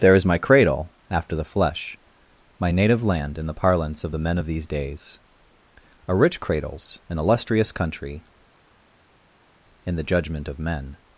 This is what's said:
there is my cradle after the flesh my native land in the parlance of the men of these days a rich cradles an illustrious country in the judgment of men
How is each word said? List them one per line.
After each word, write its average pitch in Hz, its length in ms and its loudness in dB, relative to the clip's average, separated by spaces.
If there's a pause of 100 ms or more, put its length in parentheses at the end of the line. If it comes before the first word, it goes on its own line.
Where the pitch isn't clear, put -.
there 95 140 8
is 95 100 4
my 87 140 2
cradle 82 520 4 (200)
after 85 240 -4
the 78 100 -4
flesh - 500 -2 (600)
my 87 140 0
native 107 340 2
land 76 320 -2
in 80 80 -8
the 80 80 -6
parlance 80 500 0
of 82 120 -6
the 82 60 -4
men 82 200 0
of 87 80 -2
these 80 220 -4
days 71 500 -8 (880)
a 92 80 0
rich 147 240 4
cradles 73 600 -4 (100)
an 85 80 -6
illustrious 110 560 2
country 76 500 -6 (1600)
in 90 80 -4
the 80 80 -4
judgment 78 460 -2
of 73 100 -10
men 73 400 -6 (200)